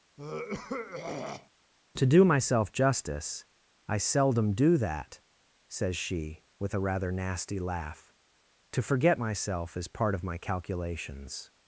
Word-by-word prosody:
"To - - +3
do 170 +9 +10
myself 125 - +3
justice, 125 - 0 0.4
I 110 - 0
seldom 120 -1 +3
do 150 - +6
that!" 75 - -4 0.5
says 90 -1 -3
she, 80 -2 -5
with 100 +1 -5
a - - +1
rather 95 -1 -1
nasty 95 +1 -4
laugh. 90 -4 -7 0.6
"To 125 - 0
forget 145 +8 +4
myself 100 -7 -3
is 90 -1 -4
part 105 +1 -1
of 90 - -8
my 90 -3 -4
calculations. 85 -7 -6
95 Hz, 120 wpm, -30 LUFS, 85-120 Hz, 0.6 s, do